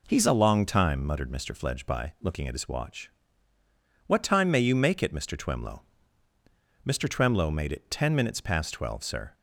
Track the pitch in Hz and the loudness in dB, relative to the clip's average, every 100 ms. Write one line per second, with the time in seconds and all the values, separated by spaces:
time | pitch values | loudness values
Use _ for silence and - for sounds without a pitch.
0 | - 277 208 120 107 107 98 101 87 69 | 2 2 4 6 6 6 4 4 4 2
1 | 71 71 64 67 - - 65 64 - 62 | -2 -4 -4 -6 -8 -6 -6 -6 -6 -6
2 | 65 - 92 - 69 64 - 64 58 - | -6 -6 -6 -4 -8 -6 -6 -8 -8 -14
3 | - _ _ _ _ _ _ _ _ _ | -18 _ _ _ _ _ _ _ _ _
4 | - 220 - 196 185 139 123 127 143 196 | 0 0 4 2 4 4 4 4 2 2
5 | - 76 - - - 62 55 50 _ _ | -2 -4 -8 -8 -4 -4 -6 -12 _ _
6 | _ _ _ _ _ _ _ _ - 135 | _ _ _ _ _ _ _ _ -6 -2
7 | 143 - 127 107 80 78 76 73 _ - | -4 2 2 4 2 0 -2 -6 _ -2
8 | 147 151 117 - - 82 80 - 60 53 | 0 2 0 -4 -2 -2 -2 -6 -6 -6
9 | - 58 52 _ | -8 -8 -10 _